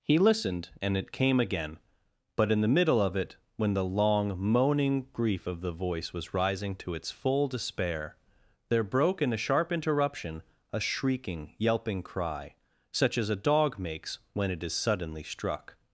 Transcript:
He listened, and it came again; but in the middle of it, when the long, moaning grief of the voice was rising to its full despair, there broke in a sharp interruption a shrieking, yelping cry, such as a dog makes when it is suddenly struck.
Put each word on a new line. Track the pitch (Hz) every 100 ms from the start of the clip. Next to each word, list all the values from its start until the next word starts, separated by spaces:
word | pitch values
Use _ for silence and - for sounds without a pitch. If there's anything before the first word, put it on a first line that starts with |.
He | - 156
listened, | 202 220 101 90 - -
and | 98 98
it | 92
came | - 131 127
again; | 107 92 78 80 _ _ _ _ _
but | - 107
in | 107
the | 107
middle | 151 170 120
of | 98
it, | 95 92 - _
when | - 107
the | 98
long, | 92 98 107 104 104
moaning | 92 98 120 135 143 139 139 127
grief | - 117 95 95
of | 87
the | 90
voice | 82 92 82 -
was | 87 -
rising | 92 95 95 98 95
to | -
its | 82 -
full | - 131 139 143
despair, | 127 - - 90 80 78 - _ _ _ _ _
there | 117
broke | 101 127 160 190
in | 135
a | 110
sharp | - 139 170
interruption | 170 156 147 143 - 82 80 - _ _
a | 110
shrieking, | - - 135 127 - 82 76 _
yelping | 110 113 - 95
cry, | - 95 85 73 71 _ _ _ _
such | - 127 -
as | 107
a | 101
dog | 143 151 151 -
makes | 87 80 - - _
when | 101 98
it | 87
is | 82
suddenly | - - 101 82 78
struck. | - - 98 76 - - _